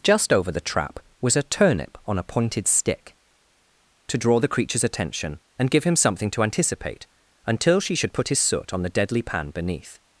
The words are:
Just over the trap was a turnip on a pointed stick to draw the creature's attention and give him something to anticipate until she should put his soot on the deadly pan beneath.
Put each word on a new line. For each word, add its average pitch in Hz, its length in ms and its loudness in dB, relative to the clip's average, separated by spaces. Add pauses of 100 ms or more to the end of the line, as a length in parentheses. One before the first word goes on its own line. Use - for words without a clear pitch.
Just 208 300 4
over 92 180 2
the 82 100 -2
trap - 380 -4 (220)
was 123 140 2
a 143 80 2
turnip 120 540 2 (100)
on 101 100 -2
a 87 60 -2
pointed 117 440 -2
stick - 480 0 (920)
to - 100 -4
draw 117 220 4
the 117 80 2
creature's - 360 -2
attention 85 560 -4 (200)
and 131 100 2
give 151 140 2
him 175 120 2
something 104 360 0
to 113 120 0
anticipate - 640 -2 (400)
until 170 340 2
she 196 160 -4
should - 160 -2
put - 180 -2
his - 100 0
soot - 340 -2
on 92 80 -2
the 90 80 -2
deadly 107 320 0
pan 78 300 -6
beneath. 85 480 -6 (200)